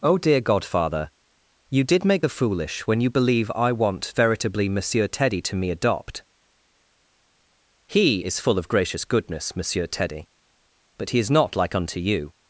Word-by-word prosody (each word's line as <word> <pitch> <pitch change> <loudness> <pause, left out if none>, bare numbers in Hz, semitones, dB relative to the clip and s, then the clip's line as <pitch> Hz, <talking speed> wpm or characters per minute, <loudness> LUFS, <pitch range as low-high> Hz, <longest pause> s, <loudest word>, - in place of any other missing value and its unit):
Oh 180 - +5
dear 155 -7 +3
godfather, 80 -8 -1 0.6
you 135 0 +3
did 175 +8 +3
make 195 -3 +3
the 155 - +2
foolish 95 -12 -3
when 110 +1 +2
you 125 +1 +2
believe 125 -4 +2
I 120 +2 +2
want 105 -5 -1
veritably 110 -3 +1
monsieur 100 +2 0
Teddy 115 -11 0
to 100 - -3
me 90 -1 -2
adopt! 85 - -2 1.7
He - - +4
is - - -3
full - - +1
of - - -3
gracious - - 0
goodness, - - -3
Monsieur - - -2
Teddy, 75 +1 -5 0.7
but - - -6
he 125 - +1
is 115 -4 0
not 155 -5 +3
like 90 0 0
unto 90 -2 -3
you. 90 -6 -2
110 Hz, 165 wpm, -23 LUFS, 95-130 Hz, 1.7 s, Oh